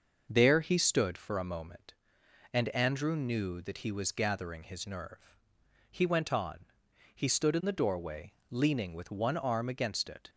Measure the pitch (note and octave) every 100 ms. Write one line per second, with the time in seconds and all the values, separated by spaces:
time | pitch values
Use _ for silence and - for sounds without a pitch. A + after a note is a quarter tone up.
0 | _ _ - A2 B2 D#3 D#3 F3+ - C#3
1 | F#2+ F2 - G2+ F2+ E2+ D#2+ - - _
2 | _ _ _ - - B2 A2 B2 B2+ C3+
3 | D3+ D#3+ B2 A#2 F#2+ F2+ F2+ - A2+ G2+
4 | F#2 - G#2 G2 F2+ E2 D#2+ F#2 G2+ F#2
5 | E2 - - _ _ _ _ _ _ -
6 | F3+ E3 D#3 A#2+ E2+ E2+ - _ _ _
7 | - - C#3 - D3+ E3 F#3 G3 A2+ F2+
8 | E2+ D#2 D2+ _ _ A#2+ D3 C3+ F#2 E2
9 | F2 G2+ A#2 D#3+ C3 A2+ B2 B2+ A#2 -
10 | - D2 -